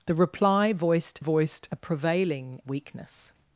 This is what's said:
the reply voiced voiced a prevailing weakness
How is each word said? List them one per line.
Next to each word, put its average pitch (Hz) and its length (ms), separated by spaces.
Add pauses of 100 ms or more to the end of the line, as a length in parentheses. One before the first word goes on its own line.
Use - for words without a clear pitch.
the 170 80
reply 196 580
voiced 170 480
voiced 156 520
a 143 60
prevailing 151 880
weakness - 640 (240)